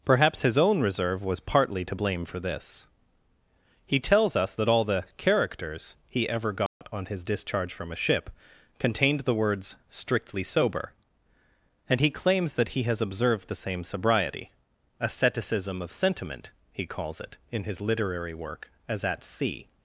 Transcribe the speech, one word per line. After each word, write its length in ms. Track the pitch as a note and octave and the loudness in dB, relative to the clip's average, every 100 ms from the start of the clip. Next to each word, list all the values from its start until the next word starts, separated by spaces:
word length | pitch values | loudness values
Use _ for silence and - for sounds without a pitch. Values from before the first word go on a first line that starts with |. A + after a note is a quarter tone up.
Perhaps 380 | - C3 D3+ - | 4 6 6 4
his 160 | B2+ A#2 | 2 4
own 240 | F#3 G3+ | 4 4
reserve 420 | G#2+ F#2+ F2+ F#2+ | 0 0 -2 0
was 160 | G2 F2+ | -2 -4
partly 460 | - C#3+ B2+ F#2+ | 2 2 2 -2
to 100 | F2+ | -4
blame 320 | F2+ G2+ F2+ | -2 -2 -2
for 140 | F2 F2+ | -4 -6
this. 480 | F2+ D2 - - - _ _ _ _ _ _ _ _ _ | -4 -6 -8 -12 -16 _ _ _ _ _ _ _ _ _
He 140 | - C3+ | -2 0
tells 380 | - G#3 A3 G2 | 4 4 6 2
us 160 | F#2+ | 0
that 160 | - A2 | 0 2
all 160 | A#2 | 4
the 220 | G#2+ F#2+ - - | 4 0 -2 -2
"characters" 800 | - G3+ G#2 - E2 D#2 - - _ | 2 2 0 -4 -8 -6 -8 -10 _
he 220 | B2+ A2+ | -2 -2
ever 220 | A#2 A2 | -2 -2
got 360 | G2 G2+ _ - | -2 -2 _ -10
on 140 | G#2 F#2 | -8 -6
his 180 | G2 | -6
discharge 500 | F2 G#2 - G2+ F2+ | -2 -4 -2 -2 -2
from 200 | - E2+ | -6 -10
a 100 | E2 | -4
ship 280 | - A#2 - - - - _ _ | 0 0 -2 -18 -20 -20 _ _
contained 420 | B2+ G#2+ C#3 D3 | 0 4 2 2
the 140 | B2 | 2
words 420 | A2 G#2+ G2+ F#2+ - _ | 2 2 0 -4 -12 _
"strictly 560 | - - A#2+ - G2 | -10 0 0 0 -4
sober," 480 | F2+ E3 B2 F2+ - _ _ _ _ _ _ _ _ _ _ | 0 2 2 0 -8 _ _ _ _ _ _ _ _ _ _
and 100 | B2 | 4
he 100 | D3+ | 4
claims 440 | - F#3 F#3+ E3+ | 4 2 4 2
that 160 | - A#2 | 0 0
he 120 | C3+ | 0
has 180 | A#2 A2 | 0 0
observed 480 | G#2 F#2+ B2 A2 - | -2 2 2 2 -2
the 140 | G2 | -6
same 220 | - F2+ | -4 -4
sobriety 680 | E2+ F#2+ G#2+ A2 D#2 - - _ _ _ _ _ | -4 0 4 4 2 -4 -14 _ _ _ _ _
"asceticism 800 | A#2 - B2+ - - G#2+ F#2 F#2 | -6 2 2 2 -2 -2 -2 -6
of 140 | F2+ | -6
sentiment," 560 | - F#3+ F#3 D#2+ C2 - _ _ | 0 0 0 -6 -10 -14 _ _
he 120 | - F2 | -10 -8
calls 320 | - D#2+ - | -6 -6 -8
it 200 | - - _ | -12 -16 _
in 140 | A2 | -6
his 160 | G#2 F2+ | -4 -4
literary 540 | G#2 A2+ G2+ F2 E2+ | -2 0 0 -2 -6
work 360 | D#2+ D#2 D#2 - _ - | -8 -8 -10 -14 _ -8
as 160 | G#2+ | -2
at 220 | F#2+ E2+ | -2 -4
sea. 440 | - - C3 B1+ - _ | -8 -4 -4 -4 -14 _